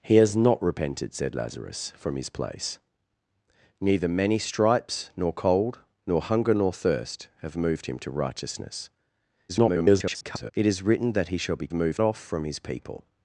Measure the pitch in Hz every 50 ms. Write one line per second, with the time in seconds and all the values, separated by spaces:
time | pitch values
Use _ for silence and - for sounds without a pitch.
0 | _ - 110 110 110 104 98 110 113 123 120 - 98 87 82 - 78 69 69 -
1 | 67 - - - 71 65 - 64 57 58 - - 52 50 - - - - - -
2 | - 78 69 67 64 - - - 64 50 50 - - - - _ _ _ _ _
3 | _ _ _ _ _ _ _ _ _ _ _ _ _ _ _ _ 95 98 98 92
4 | 87 85 85 92 98 101 110 107 - - - - 107 110 120 120 - - - -
5 | - - _ - 90 85 80 - - 95 90 95 107 120 - - _ _ _ _
6 | _ - 87 82 87 - 110 113 113 117 107 104 98 92 90 - - 95 78 58
7 | 58 - - - - _ _ _ - 80 78 85 82 82 80 76 - - 64 62
8 | - - 65 73 69 65 - - 69 - - - - - - - - - _ _
9 | _ _ _ _ _ _ _ _ _ - 90 110 117 110 90 82 82 92 101 95
10 | 92 92 - - - - - - - - _ - 107 107 98 92 98 101 113 -
11 | 110 120 104 104 87 82 92 85 - - 85 - 76 71 85 85 85 82 78 -
12 | 110 110 110 - - - - 80 78 76 71 - - - 65 - _ - - -
13 | _ _ _ _